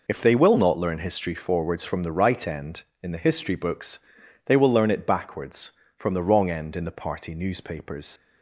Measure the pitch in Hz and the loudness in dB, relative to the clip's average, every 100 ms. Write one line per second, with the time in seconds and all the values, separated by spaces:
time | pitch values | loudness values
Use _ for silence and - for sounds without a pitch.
0 | - 101 117 120 180 196 90 82 87 80 | -4 2 4 6 6 6 4 2 -2 -2
1 | 87 - - 82 - 87 80 85 - 92 | -4 -4 -4 -8 -2 0 0 -4 -4 -4
2 | 85 80 107 127 - 73 73 82 _ _ | -2 2 2 2 -4 -6 -10 -12 _ _
3 | 90 85 160 151 - 82 87 - - - | -10 -2 0 0 -2 -4 -4 -4 -6 -8
4 | _ _ - _ - 135 135 117 107 104 | _ _ -20 _ 2 4 6 6 4 0
5 | - 92 - - 71 - - _ _ _ | 0 -2 -2 -12 -6 -4 -6 _ _ _
6 | 104 92 87 107 92 82 78 87 82 - | -4 -2 4 4 4 -2 -6 -6 -8 -8
7 | 85 73 - 82 95 90 - 82 - 73 | -8 -8 -8 -6 -4 -4 -6 -12 -10 -8
8 | - - _ _ | -6 -8 _ _